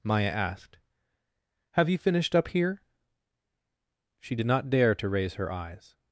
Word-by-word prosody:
Maya 105 -1 +1
asked: 95 -2 -5 1.0
"Have 170 0 +4
you 185 - +2
finished 175 -3 +1
up 170 -2 +4
here?" 180 +2 0 1.4
She 125 - -7
did 115 -1 -2
not 130 +2 +1
dare 125 -5 +5
to 100 - -4
raise 95 -2 -2
her 95 -1 -5
eyes. 90 +1 -11
115 Hz, 145 wpm, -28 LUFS, -, 1.4 s, dare